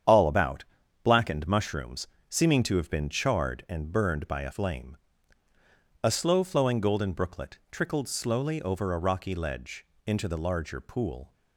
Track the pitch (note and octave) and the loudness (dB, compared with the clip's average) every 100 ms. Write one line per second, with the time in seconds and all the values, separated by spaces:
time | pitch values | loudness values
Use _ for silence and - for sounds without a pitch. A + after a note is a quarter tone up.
0 | - A2 D#2 D2 C#2+ C2+ - _ _ _ | 8 8 8 2 0 -4 -16 _ _ _
1 | A#2+ A#2 G2 D2+ D#2 G#2 - D2+ A#1+ B1+ | 4 4 4 -4 0 0 0 -8 -8 -12
2 | - _ _ - E3 C#3 A2 F#2 D#2+ D#2+ | -14 _ _ 0 4 4 4 0 0 -4
3 | D2 - C#3 G#2 C2+ B1 - E2 D2+ G#2+ | -2 -2 0 0 -2 -6 -8 -8 -2 0
4 | G2+ D2+ - C#2+ C#2 - G2 C2+ B1 C2+ | 0 -2 -4 -6 -6 -4 -4 -4 -12 -20
5 | _ _ _ _ _ _ _ _ _ _ | _ _ _ _ _ _ _ _ _ _
6 | A2+ - E3 F#3 F#3 D3 B2+ A#2+ G2+ G#2 | -2 0 2 2 2 2 2 2 2 2
7 | G2+ E2+ F2+ - C#2 - _ - E3+ D#3 | 0 -2 -4 -4 -12 -14 _ -6 -2 -2
8 | A#2+ - A#2+ A#2 D3 D#3 F#2 F#2+ G2 F2 | -4 -4 -2 0 -2 -4 -2 -2 -2 0
9 | F#2 F#2 - F2 D#2+ B1 C2 - _ _ | 0 -2 -4 -4 -4 -6 -10 -16 _ _
10 | - G#2+ G2 D#2+ E2+ F2 E2+ C2+ - B2 | -2 -2 -2 -2 -2 -2 -4 -10 -6 -4
11 | G2+ B1 - _ _ | -4 -6 -14 _ _